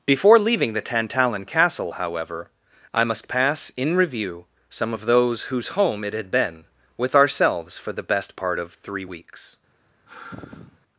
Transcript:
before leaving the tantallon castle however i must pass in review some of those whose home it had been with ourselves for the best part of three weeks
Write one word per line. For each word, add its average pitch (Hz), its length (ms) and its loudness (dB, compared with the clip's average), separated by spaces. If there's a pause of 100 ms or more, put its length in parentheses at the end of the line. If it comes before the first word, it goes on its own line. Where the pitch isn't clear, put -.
before 202 340 8
leaving 202 340 0
the 107 80 -2
tantallon 113 640 0
castle 131 480 0
however 85 580 -6 (440)
i 113 100 2
must 117 240 -2
pass 135 480 -2
in 147 200 0
review 107 500 -2 (240)
some 113 240 -4
of 107 140 -6
those 120 380 2
whose 123 260 -4
home 123 340 0
it 101 100 -4
had 104 160 -8
been 92 360 -2 (320)
with 127 180 0
ourselves 127 640 4
for - 140 -8
the 95 120 -6
best 101 320 -2
part 90 240 -2
of 85 140 -8
three 98 320 -8
weeks - 540 -16 (1400)